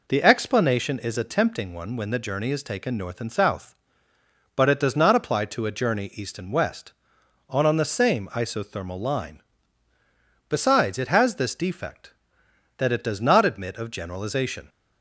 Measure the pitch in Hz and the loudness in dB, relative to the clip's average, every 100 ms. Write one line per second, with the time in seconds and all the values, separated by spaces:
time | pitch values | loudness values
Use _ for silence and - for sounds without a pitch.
0 | _ 135 160 247 - 240 156 123 - 131 | _ 4 6 4 4 4 4 2 0 -2
1 | 120 117 107 - 226 - 98 87 90 120 | -2 -2 -2 2 2 0 -6 -6 -6 -4
2 | 104 120 110 98 117 139 - 98 131 117 | -2 -4 -4 -4 -2 -4 -6 -6 -4 -4
3 | 90 90 117 - 190 80 - _ _ _ | -6 -6 -4 2 2 0 -10 _ _ _
4 | _ _ _ _ _ - 135 143 139 135 | _ _ _ _ _ 2 4 4 2 4
5 | 170 233 - 110 104 - 107 104 123 107 | 4 4 2 -2 -2 -4 -4 -2 -2 -2
6 | 101 - 98 - 92 139 120 - - _ | -6 -10 -12 -12 -4 -2 -2 -4 -20 _
7 | _ _ _ _ _ 131 151 156 151 - | _ _ _ _ _ 2 2 2 0 0
8 | 247 131 98 120 117 110 101 104 92 92 | 2 0 -4 -4 -4 -4 -6 -8 -8 -6
9 | 117 139 78 78 _ _ _ _ _ _ | -2 -4 -6 -14 _ _ _ _ _ _
10 | _ _ _ _ _ 147 262 269 113 95 | _ _ _ _ _ -2 4 4 2 -2
11 | 131 190 247 196 123 - 185 - 90 - | 0 2 2 0 -4 -2 -6 -4 -12 -14
12 | - _ _ _ _ _ _ - 131 120 | -20 _ _ _ _ _ _ -4 0 0
13 | 117 98 120 196 202 98 92 - 113 - | -2 -2 4 6 4 -2 -10 -8 -10 -8
14 | 85 92 104 135 127 - 71 _ _ _ | -8 -6 -4 -2 -4 -6 -14 _ _ _